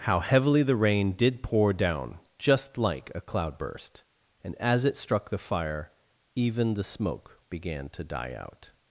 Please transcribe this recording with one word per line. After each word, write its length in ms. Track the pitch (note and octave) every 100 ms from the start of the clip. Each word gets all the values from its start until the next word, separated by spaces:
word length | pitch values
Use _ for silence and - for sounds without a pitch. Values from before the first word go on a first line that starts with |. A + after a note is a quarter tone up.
How 140 | - F2+
heavily 440 | E2+ C3 C#3 D3
the 120 | C3+
rain 360 | A#2+ G#2+ G#2 G2
did 320 | F#2 A#2+ B2+
pour 300 | - A2 G#2
down, 440 | F#2 F2+ D#2 B1 E2 _ _
just 400 | C#3+ C3+ - -
like 320 | G#2+ C#2 -
a 80 | -
cloudburst! 840 | - G#2 D#2+ C#2 C#2+ - - - _ _ _ _
And 120 | -
as 280 | - A#2+ B2
it 140 | C3+ -
struck 320 | - G#2+ -
the 80 | G2+
fire 540 | - F2+ D#2 D2+ D2+ _ _ _ _
even 380 | - A#2+ A2+ A2+
the 100 | G2+
smoke 560 | G2 - G2 B1 - - _
began 360 | F2 E2+ D2+ C#2
to 140 | -
die 300 | D#2 C#2+ B1+
out. 380 | A1+ G1+ - - _ _